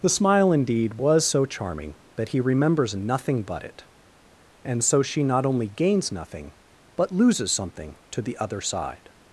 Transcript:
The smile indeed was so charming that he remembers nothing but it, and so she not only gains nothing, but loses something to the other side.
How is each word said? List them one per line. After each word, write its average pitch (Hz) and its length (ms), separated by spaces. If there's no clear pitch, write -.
The 185 80
smile 196 420
indeed 117 440
was 156 320
so 135 200
charming 78 500
that 113 140
he 135 100
remembers 131 560
nothing 117 480
but 85 200
it, - 200
and 120 180
so 139 220
she 143 220
not 131 200
only 127 220
gains 185 420
nothing, 80 460
but - 160
loses 190 400
something 80 460
to - 100
the 117 160
other 101 240
side. 76 480